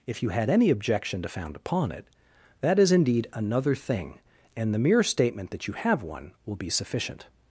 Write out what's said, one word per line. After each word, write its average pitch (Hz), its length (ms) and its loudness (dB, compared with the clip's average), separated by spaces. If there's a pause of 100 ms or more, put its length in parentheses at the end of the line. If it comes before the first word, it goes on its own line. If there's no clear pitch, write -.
If - 160 -4
you 117 60 0
had 107 200 0
any 214 200 4
objection 101 520 0
to 82 80 -6
found 78 260 -8
upon 151 360 -2
it, - 140 -12 (560)
that 185 180 4
is 190 120 6
indeed 127 420 4
another 123 420 0
thing, 90 440 -6 (360)
and 110 180 -2
the 107 60 0
mere 196 240 4
statement 120 480 0
that - 160 -8
you 101 60 -6
have 202 300 0
one 76 280 -12 (140)
will 104 100 -6
be 90 140 -8
sufficient. - 580 -4 (240)